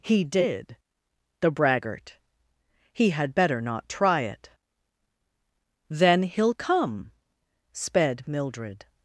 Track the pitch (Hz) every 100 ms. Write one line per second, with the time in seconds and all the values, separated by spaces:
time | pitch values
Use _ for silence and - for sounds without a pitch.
0 | - 220 151 185 262 98 - - _ _
1 | _ _ _ _ 170 147 143 127 113 -
2 | - _ _ _ _ _ _ _ _ -
3 | 220 151 143 160 180 120 117 117 _ -
4 | 196 165 113 95 - _ _ _ _ _
5 | _ _ _ _ _ _ _ _ _ 156
6 | 180 180 185 - 220 240 - 359 214 104
7 | - _ _ _ _ _ _ - - 190
8 | 151 123 139 147 139 117 110 98 - _